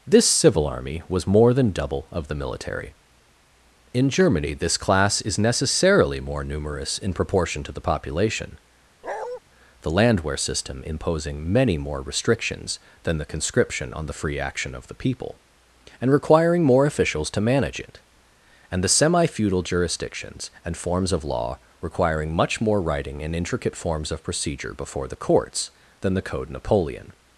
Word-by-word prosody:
This 225 +2 +8
civil 160 - +6
army 70 +4 -7
was 90 +1 -2
more 110 +5 +7
than 125 -5 +3
double 70 -5 -5
of - - -7
the 75 - -6
military. 70 -2 -8 1.0
In 130 +3 +3
Germany, 125 - +2
this 70 - +1
class 100 +4 +3
is 110 -5 -3
necessarily 120 - +4
more 70 +2 -7
numerous 75 0 -5
in - - -5
proportion - - -1
to - - -11
the - - -12
population, 105 +12 -2 1.2
the - - -4
landwehr 105 -11 +3
system 65 0 -3
imposing 80 0 -5
many 125 -8 +4
more 70 -1 -6
restrictions 70 +2 -2 0.2
than 80 -2 -2
the 75 - -8
conscription - - -1
on 80 +2 -8
the 70 - -8
free 70 -3 -5
action 70 -1 -4
of 65 - -14
the - - -14
people, 130 -1 -5 0.6
and 125 - +1
requiring 160 +4 +5
more 135 +1 +6
officials 75 - 0
to 105 - -2
manage 130 +5 +1
it, - - -16 0.7
and 90 0 -2
the 95 - +5
semi 170 +3 +6
feudal 100 - 0
jurisdictions 90 -3 -4
and 85 0 -7
forms 90 +4 -1
of 80 -5 -1
law 70 - -4 0.2
requiring 80 -2 -1
much 90 - +1
more 105 -2 +2
writing 75 -2 -4
and 80 +2 -5
intricate 85 0 -3
forms 80 -3 -4
of - - -7
procedure 70 - -4
before - - -8
the - - -11
courts - - 0 0.3
than 95 -1 -1
the 95 - 0
Code 65 - -7
Napoleon." - - -2
85 Hz, 160 wpm, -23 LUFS, 75-120 Hz, 1.2 s, This